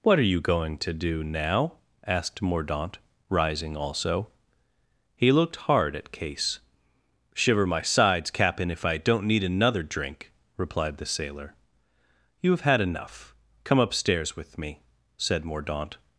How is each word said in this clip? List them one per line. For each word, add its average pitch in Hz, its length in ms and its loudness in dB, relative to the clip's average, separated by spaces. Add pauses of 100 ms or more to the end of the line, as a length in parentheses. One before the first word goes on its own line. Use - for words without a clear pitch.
"What 208 140 6
are 143 60 4
you 90 180 2
going 80 380 0
to 87 140 -4
do 80 300 -2
now?" 80 540 -2 (280)
asked - 360 -4
Mordaunt, 80 560 -2 (320)
rising 78 480 -2
also. 85 540 -4 (840)
He 123 160 4
looked 165 260 2
hard 85 380 2
at - 160 -12
Case. - 480 -6 (760)
"Shiver 104 320 4
my 82 160 0
sides, 92 480 2
cap'n, 90 400 0
if 82 160 -6
I 82 100 0
don't 104 300 0
need 107 180 2
another 98 400 2
drink," 73 480 -8 (240)
replied 78 420 -2
the 78 80 -10
sailor. 71 480 -8 (840)
"You 180 120 4
have 175 100 2
had 139 180 4
enough. - 560 -6 (280)
Come 139 140 4
upstairs 92 600 0
with - 200 -14
me," 76 240 -10 (360)
said 80 260 -2
Mordaunt. 76 540 -6 (220)